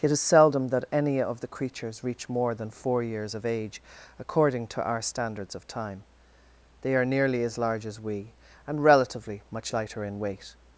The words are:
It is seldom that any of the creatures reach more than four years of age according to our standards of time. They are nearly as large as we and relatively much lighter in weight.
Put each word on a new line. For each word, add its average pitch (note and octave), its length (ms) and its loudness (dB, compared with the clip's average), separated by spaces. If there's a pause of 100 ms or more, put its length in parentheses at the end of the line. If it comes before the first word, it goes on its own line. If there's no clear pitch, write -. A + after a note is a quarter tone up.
It D3+ 80 2
is C#3+ 100 4
seldom C#3+ 500 6
that B2+ 220 0
any D3 300 2
of A#2 200 -2
the B2+ 60 -8
creatures - 560 -8
reach B2 240 -6
more B2 280 0
than G#2+ 160 -8
four B2 320 -2
years A2 320 -6
of G#2+ 100 -8
age A2 380 -4 (340)
according B2+ 520 2
to - 120 -6
our A2+ 200 -2
standards A2 520 -6
of - 140 -14
time. G#2 380 -8 (760)
They C3+ 120 0
are B2+ 100 4
nearly C3 380 2
as A#2 160 -4
large A2+ 260 -2
as A2 140 -10
we G#2+ 360 -8 (300)
and D3 180 -4
relatively B2 680 4
much A2 220 -8
lighter G#2+ 320 -4
in G2+ 160 -6
weight. G2+ 340 -6 (240)